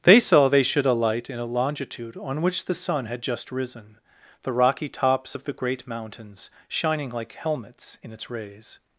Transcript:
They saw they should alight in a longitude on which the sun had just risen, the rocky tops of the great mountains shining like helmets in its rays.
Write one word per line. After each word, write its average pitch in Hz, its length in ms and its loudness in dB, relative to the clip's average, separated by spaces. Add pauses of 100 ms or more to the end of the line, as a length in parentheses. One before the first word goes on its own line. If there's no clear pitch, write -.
They 202 160 10
saw 147 300 6
they 139 140 6
should 131 240 0
alight 117 420 2
in 127 100 -8
a 120 60 -6
longitude 123 720 -4
on 151 240 -6
which 175 240 0
the 180 100 -4
sun 151 320 -2
had 117 160 -6
just - 300 -4
risen, 120 460 -8 (460)
the 135 80 -2
rocky 127 360 2
tops - 480 0
of 131 100 -8
the 131 100 -6
great 127 340 -4
mountains 110 640 -12 (180)
shining 151 420 -2
like 117 220 -6
helmets - 720 -6
in 110 80 -14
its - 180 -14
rays. 107 500 -10 (200)